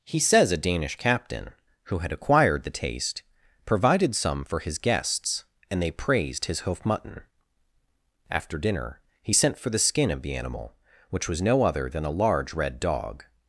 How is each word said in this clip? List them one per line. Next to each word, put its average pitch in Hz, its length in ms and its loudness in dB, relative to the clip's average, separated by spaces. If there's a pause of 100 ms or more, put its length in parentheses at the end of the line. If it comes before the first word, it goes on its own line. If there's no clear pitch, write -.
He - 160 -4
says 160 320 6
a 85 60 2
Danish 82 380 0
captain, 117 560 -2 (340)
who 92 140 -2
had 82 120 -4
acquired 90 520 4
the 80 60 -6
taste, - 540 -6 (420)
provided 123 500 4
some 71 280 -2
for 82 160 -4
his 78 180 -6
guests, - 680 -2 (240)
and 92 120 -2
they 85 100 0
praised 82 540 -2
his - 160 -4
hoof - 240 -4
mutton! - 360 -4 (1080)
after 80 280 -4
dinner 73 440 -2 (200)
he 113 120 -2
sent 143 260 2
for - 120 -6
the 110 100 -2
skin 139 320 2
of 67 100 -4
the 69 140 -6
animal, 60 380 -8 (360)
which - 180 -4
was 82 140 -2
no 120 220 4
other 69 260 0
than 78 160 -4
a 73 40 -2
large 85 440 0
red 69 260 -4
dog! 57 440 -4 (240)